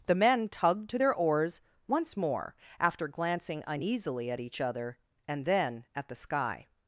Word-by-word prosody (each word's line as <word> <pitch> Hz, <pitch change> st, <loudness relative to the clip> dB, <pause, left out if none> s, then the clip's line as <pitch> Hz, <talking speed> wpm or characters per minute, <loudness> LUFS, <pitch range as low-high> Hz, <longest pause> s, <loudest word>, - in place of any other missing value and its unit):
The 180 Hz, -, +5 dB
men 225 Hz, +3 st, +6 dB
tugged 200 Hz, +2 st, +2 dB
to 245 Hz, -, -1 dB
their 270 Hz, +1 st, +5 dB
oars 160 Hz, -2 st, +2 dB, 0.3 s
once 310 Hz, +4 st, +1 dB
more, 165 Hz, -7 st, -2 dB, 0.2 s
after 170 Hz, -2 st, +2 dB
glancing 170 Hz, 0 st, -2 dB
uneasily 150 Hz, -, -2 dB
at 120 Hz, -, -4 dB
each 120 Hz, +3 st, -7 dB
other 120 Hz, -1 st, -3 dB, 0.3 s
and 145 Hz, -2 st, -4 dB
then 160 Hz, -11 st, +1 dB
at 140 Hz, -, -6 dB
the 125 Hz, -, -9 dB
sky. -, -, -1 dB
170 Hz, 165 wpm, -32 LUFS, 140-200 Hz, 0.3 s, men